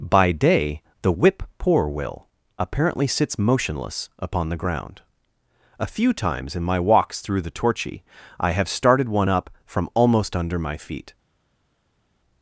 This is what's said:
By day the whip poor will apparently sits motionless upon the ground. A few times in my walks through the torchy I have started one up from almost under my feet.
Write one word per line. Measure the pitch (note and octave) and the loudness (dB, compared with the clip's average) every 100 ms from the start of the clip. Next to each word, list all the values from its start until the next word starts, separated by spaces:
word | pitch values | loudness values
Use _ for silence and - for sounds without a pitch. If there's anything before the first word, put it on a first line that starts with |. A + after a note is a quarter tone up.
By | F2+ G2 F#2 | 4 4 4
day | D#2+ D#3 F3+ D2+ D2 _ _ | 2 2 2 -2 -6 _ _
the | G2+ | -2
whip | E2+ E3+ - - _ | 2 2 2 -16 _
poor | - D#3 D2+ | 0 2 0
will | D2 B1+ G1+ _ _ _ - | -4 -6 -10 _ _ _ -8
apparently | F#2 - E3 - | -4 0 -2 0
sits | C3+ - D3+ - | -2 -2 -2 0
motionless | G#2 C3 - D2+ A1 - - _ | 0 0 -2 -6 -8 -10 -12 _
upon | F2+ F#2 D#2+ | -6 -4 -2
the | E2+ | -4
ground. | F2+ D#2 G1+ - _ _ _ _ _ _ _ - | -4 -4 -8 -18 _ _ _ _ _ _ _ -8
A | |
few | A2+ - B3 | -8 0 0
times | - F#2+ B1+ C2+ | 2 -2 -2 -6
in | F2 | -4
my | F2 F#2 | -2 0
walks | F2+ G#2+ - - | 4 4 4 -8
through | - G2 | -4 -4
the | E2 | -4
torchy | - A#2 A2+ - - _ - - - | -2 -2 -2 -8 -10 _ -20 -20 -2
I | F2 | -2
have | F2 F#2+ | 0 -2
started | - B2+ C3 B2 | 2 4 4 2
one | G#2 F#2+ | 0 2
up | F#2 - - _ | 0 -2 -20 _
from | - E2+ | -4 -2
almost | A2+ A#2+ A2+ G2 F2+ | 4 4 4 2 -4
under | E2+ F2 | -2 -2
my | D#2 D2+ | -4 -8
feet. | - D2 - _ _ _ _ _ _ _ _ _ _ _ _ _ | -8 -10 -10 _ _ _ _ _ _ _ _ _ _ _ _ _